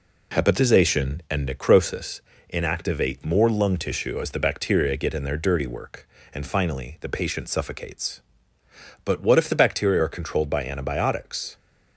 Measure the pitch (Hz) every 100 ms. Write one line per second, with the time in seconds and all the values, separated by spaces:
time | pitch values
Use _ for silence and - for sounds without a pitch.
0 | _ _ _ - 87 95 127 104 92 73
1 | 67 71 - 73 67 69 - 98 - -
2 | - - _ - _ 85 82 85 - 73
3 | 67 65 78 90 117 107 101 87 - -
4 | - 60 73 - 71 - - 92 71 69
5 | 73 76 69 76 92 85 64 57 50 -
6 | - - - 71 73 101 87 67 62 -
7 | - - 80 - 64 - - 73 - -
8 | - - _ _ _ _ _ - - -
9 | - 92 98 139 - 151 123 - 101 90
10 | 78 - 78 80 76 73 65 69 69 76
11 | 120 - - - - - _ _ _